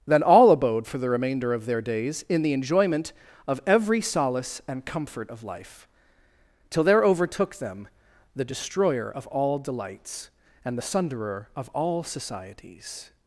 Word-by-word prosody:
Then 150 0 +5
all 220 +8 +10
abode 115 -6 +2
for 115 - -7
the 125 -1 -3
remainder 125 0 -1
of 115 -2 -5
their 120 -2 -2
days 120 +6 -5
in 170 -3 +1
the 155 -2 0
enjoyment 160 +4 +1 0.3
of 135 -1 -3
every 220 +3 +4
solace 130 - -2
and 130 -1 -9
comfort 140 -9 -8
of 115 -1 -15
life, 105 - -14 0.8
till 160 - +1
there 205 +6 +6
overtook 190 0 +1
them 100 +2 -11 0.5
the 135 - -4
Destroyer 135 - -2
of 135 - -11
all 140 +1 -1
delights 120 -9 -10 0.3
and 125 -1 -6
the 120 - -6
Sunderer 115 - -4
of 135 - -9
all 170 +3 -3
societies. 100 -11 -11
135 Hz, 155 wpm, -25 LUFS, 120-165 Hz, 0.8 s, all